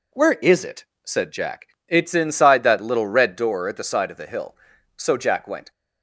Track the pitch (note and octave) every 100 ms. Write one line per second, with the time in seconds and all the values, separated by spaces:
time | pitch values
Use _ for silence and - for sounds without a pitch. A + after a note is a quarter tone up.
0 | _ B3 D#4 - D3 F#3 - - _ _
1 | - - F2 - D#2+ - - _ _ E3+
2 | E3+ F3 D#3 D3 D3 C3 A#2+ G#2 A2 A#2
3 | G#2 G#2+ A2+ F2+ A#2 F#2+ F#2 G#2+ G2+ A2+
4 | F#2+ E2 D#2 A2+ - _ _ _ _ _
5 | - C3 B2 F#2 - F2+ - _ _ _